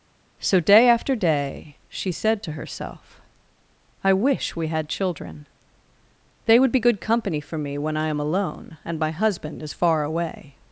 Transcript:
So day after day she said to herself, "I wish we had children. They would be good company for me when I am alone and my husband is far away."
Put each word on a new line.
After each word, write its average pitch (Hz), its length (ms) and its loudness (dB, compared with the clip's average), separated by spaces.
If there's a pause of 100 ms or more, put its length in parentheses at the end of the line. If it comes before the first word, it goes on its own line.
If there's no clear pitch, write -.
(380)
So - 200 2
day 220 280 6
after 240 280 2
day 147 600 -2 (140)
she - 220 -6
said 214 320 0
to 151 80 -6
herself, - 680 -10 (840)
"I 190 100 4
wish 208 420 0
we 165 120 -2
had 156 200 -2
children. 156 580 -6 (1000)
They 226 140 6
would 262 120 4
be 247 80 2
good 233 220 4
company 214 400 0
for - 180 -6
me 143 200 -2
when 151 200 -2
I 156 120 0
am 147 100 0
alone 160 640 -2
and 160 160 -6
my 156 120 0
husband 165 520 -2
is 151 100 -10
far 160 300 2
away." 160 520 -4 (160)